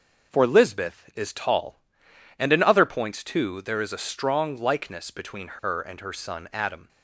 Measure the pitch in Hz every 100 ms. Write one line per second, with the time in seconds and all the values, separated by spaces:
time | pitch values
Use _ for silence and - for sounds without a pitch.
0 | _ _ _ 135 123 175 226 101 87 -
1 | - - 104 - - 104 - _ _ _
2 | _ - - - 135 156 185 202 170 -
3 | 110 - - 175 107 95 98 110 104 98
4 | - - 135 143 156 131 117 143 - 87
5 | - - - 104 87 - 104 85 87 90
6 | 98 92 - 85 87 107 101 82 - _